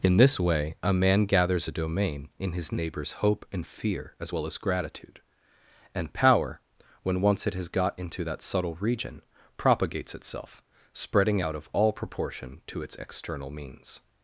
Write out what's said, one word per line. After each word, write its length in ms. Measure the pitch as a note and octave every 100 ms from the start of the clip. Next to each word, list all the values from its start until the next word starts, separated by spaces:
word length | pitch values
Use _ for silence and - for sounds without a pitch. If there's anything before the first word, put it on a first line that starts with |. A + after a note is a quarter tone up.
In 140 | F#2 F#2
this 220 | C3+ -
way 360 | F2 D#2 D2+ -
a 120 | G#2
man 320 | F#2+ F#2+ G2+
gathers 440 | G2+ F#2 F2+ F2+ -
a 60 |
domain 560 | - D#2+ E2+ F#2+ C#2+ C#2 _
in 140 | F#2+
his 180 | F2 E2
neighbors' 420 | E2+ E2 D#2 C#2+ -
hope 260 | G#2 G#2 -
and 160 | F#2 E2
fear 480 | - A2 F#2 - _
as 120 | E2
well 140 | E2+
as 140 | D#2 -
gratitude; 640 | G2+ F2+ D#2+ - - - _ _ _ _ _ _ _
and 180 | F#2+ D#2+
power, 480 | - C3 G#2+ C#2 - _ _ - _
when 200 | F#2 F#2
once 240 | G#2 G2+ -
it 80 |
has 140 | F2+ E2+
got 300 | F#2+ F2+ -
into 240 | F2+ -
that 180 | D#2+ -
subtle 320 | - F#2+ F2
region, 480 | E2 G#2+ A#2+ - C#2+ _ _ _ -
propagates 580 | C3+ A#2+ F2 D#2+ D2
itself, 480 | - - - - - _ _ _
spreading 480 | - - G#2+ G2 G2+
out 160 | E2
of 140 | D2+ -
all 220 | - A2
proportion 680 | - G#2+ - D2+ - B1+ D2+ -
to 160 | F2+
its 140 | D2 -
external 540 | - - - D2 C#2
means. 500 | D2 C#2 - - - _ _